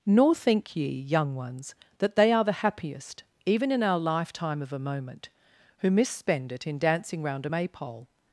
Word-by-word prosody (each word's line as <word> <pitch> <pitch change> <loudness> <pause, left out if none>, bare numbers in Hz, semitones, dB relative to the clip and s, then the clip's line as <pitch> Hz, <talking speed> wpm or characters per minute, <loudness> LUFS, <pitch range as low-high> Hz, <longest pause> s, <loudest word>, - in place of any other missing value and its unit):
Nor 250 +10 +7
think 230 - +1
ye, 150 -4 -2
young 140 +1 -1
ones, 130 +1 -10 0.2
that 200 +1 0
they 210 +2 +7
are 225 -1 +5
the 210 -1 -1
happiest, 150 -9 -4 0.2
even 230 +9 +2
in 255 -4 +2
our 185 -4 +2
lifetime 160 -2 -3
of 140 +1 -11
a 140 - -5
moment, 140 -1 -8 0.5
who 190 - +1
misspend 190 - +1
it 125 0 -9
in 150 -3 -6
dancing 165 +1 0
round 140 -2 -5
a 150 - -5
Maypole." 140 -8 -6
165 Hz, 180 wpm, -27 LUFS, 140-205 Hz, 0.5 s, Nor